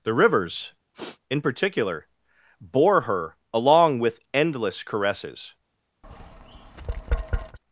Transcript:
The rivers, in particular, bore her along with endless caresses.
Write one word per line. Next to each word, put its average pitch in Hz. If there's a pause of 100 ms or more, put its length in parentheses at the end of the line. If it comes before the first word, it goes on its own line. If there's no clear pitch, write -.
The 110
rivers, 123 (580)
in 147
particular, 123 (540)
bore 151
her 90 (160)
along 143
with 117 (140)
endless 135
caresses. 98 (2250)